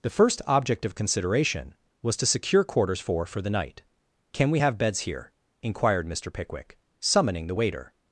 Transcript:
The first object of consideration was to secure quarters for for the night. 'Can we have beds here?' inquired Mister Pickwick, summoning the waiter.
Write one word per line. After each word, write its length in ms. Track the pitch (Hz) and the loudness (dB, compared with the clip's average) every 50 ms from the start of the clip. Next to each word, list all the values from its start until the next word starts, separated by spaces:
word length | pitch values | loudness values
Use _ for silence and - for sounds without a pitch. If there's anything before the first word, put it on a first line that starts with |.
| - | -6
The 60 | - | -4
first 320 | - - 208 247 - - - | 4 4 4 4 4 -2 0
object 360 | - 139 139 123 127 117 - - | 2 2 2 4 2 -2 -2 -2
of 120 | 104 - | -6 -4
consideration 800 | - 107 101 - 104 90 90 101 135 156 - - 80 65 69 - _ _ _ _ _ | -2 -2 0 0 0 0 2 2 2 2 0 -2 -4 -8 -10 -16 _ _ _ _ _
was 160 | - 117 107 | -2 -2 0
to 80 | - 131 | 0 0
secure 380 | - - 117 - - - 196 190 | 0 0 0 0 4 4 4 4
quarters 360 | - - 131 101 90 92 - | 4 2 2 2 2 0 -4
for 280 | - - 87 82 85 | -2 -2 -2 -2 -2
for 120 | - - 104 | -4 -6 -4
the 120 | 92 101 | -2 0
night. 320 | 104 101 80 67 - - _ _ _ _ _ _ _ _ _ _ - | -2 -2 -2 -4 -10 -20 _ _ _ _ _ _ _ _ _ _ 0
'Can 160 | - 139 139 | 0 2 2
we 100 | 160 | 4
have 200 | 151 143 143 117 | 2 2 2 2
beds 220 | 98 117 110 98 - | 2 0 0 0 -2
here?' 340 | - - 73 64 60 - _ _ _ _ _ _ | -6 -6 -8 -8 -10 -16 _ _ _ _ _ _
inquired 460 | - 113 101 - - 113 101 90 82 | -6 -6 -2 2 2 2 2 2 -2
Mister 240 | 82 82 - - 90 | -4 -6 -8 -8 -8
Pickwick, 460 | - - 87 - 78 69 - _ - _ _ _ _ _ | -8 -8 -10 -8 -10 -14 -14 _ -20 _ _ _ _ _
summoning 460 | - - - 208 175 110 90 82 82 | -4 2 2 2 2 2 -2 -2 -4
the 80 | 85 92 | -4 -2
waiter. 400 | 101 117 101 85 65 64 - _ _ _ _ | -2 -2 -2 -2 -6 -12 -16 _ _ _ _